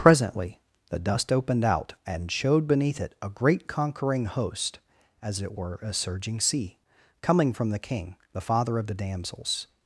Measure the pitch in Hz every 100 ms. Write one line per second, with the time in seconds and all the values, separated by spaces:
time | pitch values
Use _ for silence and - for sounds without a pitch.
0 | 165 156 104 98 90 - _ _ _ -
1 | 87 120 - 131 131 120 113 82 - -
2 | - 85 87 - 135 156 151 143 143 143
3 | 90 _ 101 101 127 185 - - 147 143
4 | 135 131 110 - 107 - - - _ _
5 | _ _ 107 95 98 - 90 87 107 -
6 | - 92 113 110 - 147 95 _ _ _
7 | _ _ - 175 143 113 113 104 - 120
8 | 87 92 _ 98 - 113 120 117 107 101
9 | 98 95 87 - - - - _